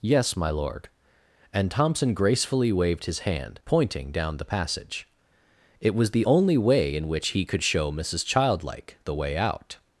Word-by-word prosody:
"Yes, 130 Hz, +2 st, +3 dB
my 85 Hz, -4 st, -2 dB
lord;" 75 Hz, -1 st, -5 dB, 0.6 s
and 95 Hz, -1 st, +1 dB
Thompson 145 Hz, -, +1 dB
gracefully 120 Hz, +4 st, +2 dB
waved 85 Hz, -3 st, 0 dB
his -, -, -3 dB
hand, -, -, -5 dB
pointing 70 Hz, +2 st, 0 dB
down 80 Hz, -2 st, -3 dB
the -, -, -10 dB
passage. -, -, -4 dB, 0.7 s
It 110 Hz, -1 st, +2 dB
was 110 Hz, -2 st, +2 dB
the 115 Hz, -2 st, +2 dB
only 170 Hz, -, +5 dB
way 105 Hz, -, +3 dB
in 80 Hz, +1 st, -4 dB
which 80 Hz, -1 st, -1 dB
he 95 Hz, -3 st, -1 dB
could -, -, -3 dB
show 75 Hz, -1 st, +2 dB
Missus 80 Hz, +2 st, -3 dB
Childlike 130 Hz, +4 st, -1 dB
the 75 Hz, -, -5 dB
way 70 Hz, -1 st, -3 dB
out. -, -, -3 dB
95 Hz, 170 wpm, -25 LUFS, 80-125 Hz, 0.7 s, only